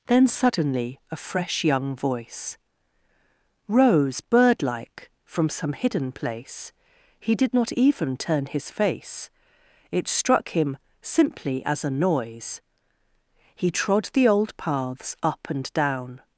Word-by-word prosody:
Then 255 +1 +7
suddenly 140 - 0
a 160 - -6
fresh 180 -1 -3
young 135 -2 +1
voice 125 -3 -5 1.1
Rose, 160 - +4
bird 240 +1 +5
like, 120 -3 -6
from 160 -2 -1
some 150 -1 -4
hidden 160 - -1
place, 120 -1 -8 0.5
He 225 - +1
did 260 +2 +1
not 240 -2 +2
even 245 - +2
turn 150 -3 -1
his 145 0 -5
face; 210 - -3 0.6
It - - -2
struck 255 - +3
him 140 -5 -1 0.2
simply 145 - 0
as 150 +1 -2
a 145 - -1
noise. 135 -7 -2 0.9
He 180 - 0
trod 200 +4 +1
the 260 -2 +5
old 210 0 +3
paths 130 -4 -4
up 160 0 -2
and 135 -3 -4
down. 130 -4 -2
150 Hz, 130 wpm, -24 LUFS, 135-215 Hz, 1.1 s, Then